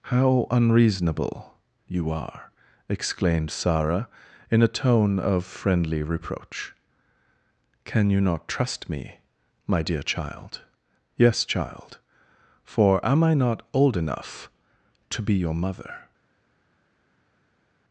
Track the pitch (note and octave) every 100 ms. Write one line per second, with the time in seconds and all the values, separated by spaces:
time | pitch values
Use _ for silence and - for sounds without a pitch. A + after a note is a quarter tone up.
0 | - B2 C3 B2+ - B2 A#2 A#2 A#2 F#2+
1 | E2+ D#2+ C#2 - - _ _ _ _ F2
2 | D#2+ D#2+ - - - _ _ _ - G#2+
3 | - - F#2 E2 D#2 - F2+ D#2+ D#2 F2+
4 | A#2+ - - - - A2+ A2+ - C3 A#2
5 | G#2 G2 - F#2+ F2+ - G2+ F2+ D#2+ D#2
6 | D2+ E2 - - - - - - _ _
7 | _ _ _ _ _ _ _ _ - A2+
8 | G2+ G2 G2 E2 - - B2 - - D2+
9 | - - _ _ _ _ - F2 D#2+ D#2
10 | - - D2 - - - _ _ _ _
11 | _ - A#2+ A2 - G2 C2+ - - -
12 | _ _ _ _ _ _ - - G2+ F#2+
13 | - D3 D#3+ D3+ B2 A2+ _ C3 C#3 G2+
14 | D#2 - - - - _ _ _ _ _
15 | _ - G#2 G2 E2+ E2 F#2 F#2+ - -
16 | - _ _ _ _ _ _ _ _ _
17 | _ _ _ _ _ _ _ _ _